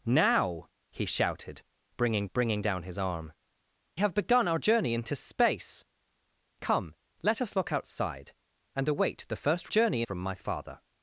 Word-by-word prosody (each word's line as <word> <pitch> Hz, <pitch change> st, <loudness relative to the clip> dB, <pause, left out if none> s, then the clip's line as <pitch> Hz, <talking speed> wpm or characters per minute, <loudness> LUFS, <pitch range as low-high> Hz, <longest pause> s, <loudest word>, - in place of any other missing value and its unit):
"Now!" 115 Hz, -, +3 dB, 0.2 s
he -, -, -4 dB
shouted, -, -, -1 dB, 0.3 s
bringing 110 Hz, -4 st, +1 dB
bringing 115 Hz, -4 st, +1 dB
down 100 Hz, -4 st, -1 dB
his 90 Hz, +1 st, -8 dB
arm. 85 Hz, -5 st, -3 dB, 0.6 s
"Have 200 Hz, -1 st, +1 dB
begun 220 Hz, 0 st, +4 dB
our 165 Hz, 0 st, +2 dB
journey 215 Hz, -, +3 dB
into 115 Hz, -1 st, -2 dB
space! -, -, +2 dB, 0.7 s
Come, 80 Hz, -1 st, -1 dB, 0.3 s
let 215 Hz, +2 st, +2 dB
us 245 Hz, -6 st, -2 dB
look 190 Hz, -2 st, 0 dB
Outside, -, -, -2 dB, 0.4 s
and 135 Hz, +2 st, 0 dB
await 150 Hz, -, 0 dB
the -, -, -3 dB
first 160 Hz, +5 st, 0 dB
journey 215 Hz, -, +3 dB
from 100 Hz, -5 st, -3 dB
my 95 Hz, +2 st, -3 dB
father!" 90 Hz, -3 st, -7 dB
120 Hz, 145 wpm, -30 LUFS, -, 0.7 s, begun